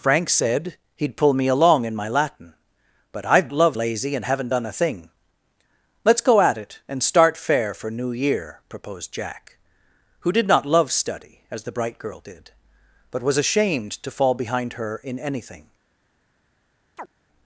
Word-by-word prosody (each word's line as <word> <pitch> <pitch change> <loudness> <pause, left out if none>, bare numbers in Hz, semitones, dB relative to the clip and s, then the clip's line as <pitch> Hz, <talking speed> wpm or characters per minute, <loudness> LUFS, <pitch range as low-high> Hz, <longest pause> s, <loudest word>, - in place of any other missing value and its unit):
"Frank 155 +5 +3
said 160 +9 +1 0.2
he'd 150 -2 -4
pull 145 -2 +4
me 130 0 0
along 140 0 +5
in 115 -1 -5
my 105 0 -5
Latin, 140 - -2 0.6
but - - -9
I've - - +5
love 160 -3 +3
lazy 115 +4 -3
and 130 - -4
haven't 135 -1 -2
done 125 -2 -1
a 110 - -8
thing. 95 - -3 0.9
Let's 235 +2 +5
go 230 -5 +6
at 115 - +3
it 105 -2 -13
and 135 -2 -4
start 165 0 +5
fair 110 - 0
for 110 - -8
New 125 +2 -5
Year," 135 +4 -3
proposed - - -11
Jack, - - -10 0.6
who 175 - -1
did 230 -1 +2
not 195 - +4
love 160 -1 +3
study - - -3
as - - -9
the - - -9
bright 115 -1 -5
girl - - -11
did, - - -19 0.6
but 125 - -5
was 140 +3 0
ashamed 150 - +1
to 135 - -8
fall 135 -1 +1
behind 125 -1 -4
her 110 -2 -7
in 130 -2 -9
anything. 135 -5 -9
135 Hz, 170 wpm, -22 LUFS, 115-155 Hz, 0.9 s, go